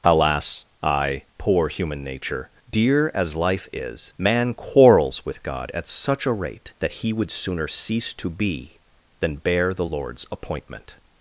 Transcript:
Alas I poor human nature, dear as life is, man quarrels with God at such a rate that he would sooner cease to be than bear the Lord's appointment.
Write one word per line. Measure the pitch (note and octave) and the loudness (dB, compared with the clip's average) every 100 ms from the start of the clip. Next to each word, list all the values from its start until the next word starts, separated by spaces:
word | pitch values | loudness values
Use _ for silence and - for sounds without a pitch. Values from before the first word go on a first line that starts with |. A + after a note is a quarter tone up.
Alas | F2+ D#2+ D2+ D2+ - - - _ | 6 4 4 2 -2 -4 -8 _
I | D#2 C#2+ C#2+ C2+ _ - | -2 0 -2 -4 _ -6
poor | - F2+ D#2 | 2 2 2
human | - E2 C#2+ | -2 -6 -6
nature, | C2+ C2+ - C2+ B1+ _ - | -8 -10 -8 -8 -10 _ -6
dear | A2 A#2+ C#3+ D3+ | 0 2 2 0
as | F#2+ E2+ | -2 -2
life | D2+ F#2 G2 - | 0 0 0 -4
is, | - B1+ A1+ - - | -10 -8 -8 -10 0
man | F#2 A#2+ B2 | 2 2 0
quarrels | A#2 - C#3 B2+ F#2+ C#2 - - | -4 2 10 10 10 4 -4 -8
with | - | -8
God | - C2 B1+ | -8 -8 -6
at | - - | -6 -2
such | - - C#3 | -2 0 -2
a | C3+ | -2
rate | A2 D#2 A1 - _ | -2 -4 -8 -18 _
that | D#2 - | -6 -2
he | A2+ | -4
would | A2 F#2+ | -2 -2
sooner | - - F2 D#2 | -2 -4 -4 -4
cease | - - A2+ - | -4 -2 -4 -4
to | - F#2+ | -6 -8
be | E2+ G#2 C#2+ C2 _ _ _ _ _ | -4 -4 -4 -10 _ _ _ _ _
than | E2+ | -4
bear | C#2+ F2+ F2 F2+ | -2 0 0 0
the | F#2 | -2
Lord's | E2+ D2+ C2 A#1+ - | -4 -4 -6 -10 -12
appointment. | - - D2 - A1+ - - _ _ | -12 -8 -8 -8 -18 -18 -20 _ _